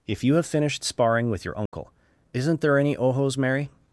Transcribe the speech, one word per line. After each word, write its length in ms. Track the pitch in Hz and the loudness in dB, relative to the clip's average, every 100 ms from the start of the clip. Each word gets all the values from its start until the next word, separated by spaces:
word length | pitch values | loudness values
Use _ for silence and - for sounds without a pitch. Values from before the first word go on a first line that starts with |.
| - | -6
"If 160 | 101 | -2
you 100 | 123 | 2
have 140 | 160 165 | 2 2
finished 360 | 151 143 - | 0 0 -2
sparring 460 | - - 117 113 120 | -6 0 2 2 0
with 160 | 98 | -2
your 120 | 90 | -6
uncle, 360 | - 104 82 - _ _ _ _ | -6 -8 -8 -14 _ _ _ _
isn't 280 | 127 139 156 | -4 -2 0
there 180 | 151 139 | 4 4
any 160 | 143 | 2
ojos, 420 | - 127 131 139 135 | 2 0 2 0 0
Mary?" 320 | 131 135 143 _ _ | 0 0 -4 _ _